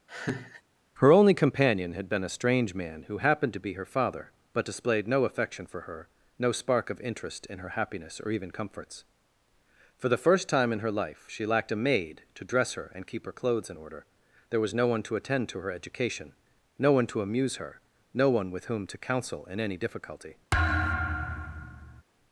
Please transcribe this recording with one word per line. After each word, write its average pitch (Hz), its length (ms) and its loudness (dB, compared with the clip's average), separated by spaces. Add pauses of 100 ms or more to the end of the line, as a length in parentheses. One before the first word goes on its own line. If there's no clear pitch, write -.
(1000)
Her 139 140 10
only 202 220 10
companion 113 580 2
had 92 160 -6
been 101 140 0
a 87 60 -4
strange 123 440 2
man 82 300 -8
who 104 160 -6
happened 135 340 2
to 101 60 -8
be 95 160 -6
her 95 100 -6
father 98 480 -2 (220)
but 117 100 0
displayed 107 420 0
no 127 180 4
affection 104 420 -4
for 87 140 -10
her, 82 280 -12 (300)
no 123 120 2
spark 120 380 0
of 101 120 -6
interest - 500 -8
in 95 80 -10
her 90 180 -8
happiness 92 420 -6
or 107 120 -6
even 95 200 -4
comforts. - 540 -10 (920)
For 123 100 0
the 117 80 4
first 180 320 4
time 123 240 4
in 110 60 -2
her 113 120 -2
life 92 380 -4
she - 160 -6
lacked 110 260 0
a 113 40 0
maid 104 480 0 (100)
to - 120 -14
dress 123 280 2
her 76 220 -10
and 95 120 -10
keep - 200 -8
her 95 60 -10
clothes 117 360 -2
in 80 80 -10
order; 78 300 -14 (460)
there 117 100 2
was 101 120 0
no 120 140 4
one 113 160 2
to 107 140 -4
attend 127 320 -2
to 98 100 -8
her 92 120 -4
education, 87 640 -6 (460)
no 143 140 6
one 123 140 4
to 113 140 -2
amuse 117 360 0
her, 73 240 -14 (320)
no 135 180 4
one 98 220 0
with 90 140 -8
whom 104 200 -4
to - 100 -14
counsel 120 500 -4
in 95 120 -8
any 101 180 -4
difficulty. 82 600 -8 (1900)